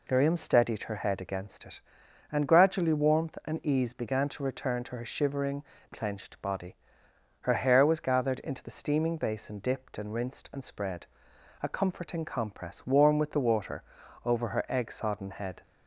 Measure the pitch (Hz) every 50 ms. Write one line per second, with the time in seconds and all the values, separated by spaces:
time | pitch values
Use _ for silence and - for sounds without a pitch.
0 | _ - 131 131 139 156 175 170 - - - 120 120 120 113 104 - - 110 98
1 | - 104 98 - 95 - 98 95 98 98 - - - 92 - - _ _ - -
2 | - - - - - _ - 147 147 131 160 170 190 190 - 190 175 165 156 151
3 | 147 151 151 160 165 156 - - - - 156 160 - 151 139 131 127 117 - -
4 | 120 107 131 131 143 139 - - 139 135 - - - 135 123 123 120 - - 117
5 | 117 - - - 147 139 143 143 139 139 139 143 - - - - - _ - -
6 | 113 104 101 95 - - - _ - 98 98 92 - 90 - _ _ _ _ _
7 | _ _ _ _ _ _ _ _ - - 123 - 120 135 123 131 143 151 165 -
8 | - 131 127 127 123 135 131 - - - 131 - - - - - - - 147 156
9 | 160 165 165 156 - 110 107 107 - - 107 101 - 127 131 - _ - - -
10 | 104 104 107 117 123 127 - - - - - 139 127 - - - 104 95 90 85
11 | - _ _ _ _ - - - - - - - - 143 - - 190 190 - -
12 | 175 - - 165 160 - - 127 113 107 - - 92 85 - - - 127 131 143
13 | 147 151 151 151 151 147 - 147 127 117 113 107 95 - - 76 _ - - -
14 | - - - - - 120 120 117 120 104 107 120 - - 127 127 117 - - -
15 | - 107 104 - 98 98 95 - 101 95 90 - - _ _ _ _